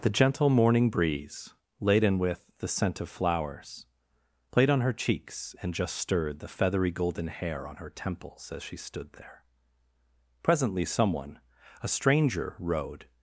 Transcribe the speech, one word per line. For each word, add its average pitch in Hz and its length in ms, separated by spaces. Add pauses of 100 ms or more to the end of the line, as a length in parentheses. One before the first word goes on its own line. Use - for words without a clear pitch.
The 113 80
gentle 135 400
morning 120 400
breeze, 78 640 (260)
laden 101 380
with 90 400
"the 104 100
scent 92 340
of 85 60
flowers, 82 800 (640)
played 131 220
on 135 100
her 123 120
cheeks - 680
and 87 140
just 87 200
stirred 78 460
the 85 80
feathery 92 420
golden 87 380
hair 76 400
on 73 80
her 82 140
temples - 600
as 80 140
she - 140
stood - 380
there. - 280 (1040)
Presently 120 400
someone, 73 560 (420)
a 110 60
stranger, 135 720
rode 76 480 (140)